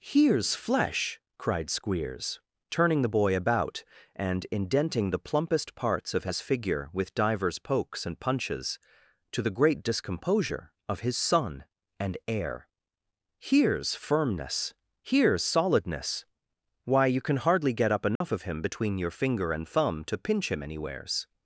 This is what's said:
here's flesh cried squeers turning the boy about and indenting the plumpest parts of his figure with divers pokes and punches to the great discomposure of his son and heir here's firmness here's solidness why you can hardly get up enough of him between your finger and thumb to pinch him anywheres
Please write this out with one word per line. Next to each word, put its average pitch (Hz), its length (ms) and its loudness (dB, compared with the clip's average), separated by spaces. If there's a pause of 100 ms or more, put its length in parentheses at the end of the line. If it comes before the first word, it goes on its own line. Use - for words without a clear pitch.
here's 247 520 4
flesh - 640 -2 (180)
cried 85 320 -2
squeers 76 720 -4 (320)
turning 165 320 2
the 110 120 0
boy 98 220 4
about 92 460 0 (320)
and 92 360 -2
indenting 107 600 0
the - 100 -2
plumpest - 540 -2
parts - 400 -4
of 92 80 0
his 92 180 -4
figure 90 500 -2
with 92 220 -4
divers 107 460 0
pokes - 480 -4
and 85 120 -8
punches 80 600 -4 (520)
to 117 120 -2
the 101 120 0
great 139 280 2
discomposure 117 920 -2 (160)
of 98 120 -4
his 120 140 -2
son 95 500 0 (340)
and 98 180 -2 (100)
heir 80 400 -4 (680)
here's 147 560 2
firmness 113 800 -2 (300)
here's 196 400 4
solidness 123 840 0 (580)
why 135 220 4
you 131 160 2
can 143 160 0
hardly 147 340 2
get 113 200 2
up 104 120 2
enough - 280 0
of 101 100 -2
him 80 220 -4
between 101 340 -2
your 87 140 -2
finger 107 400 -2
and 80 180 -4
thumb 98 360 0
to 107 120 -4
pinch 214 340 -2
him 78 120 -2
anywheres 71 640 -8 (180)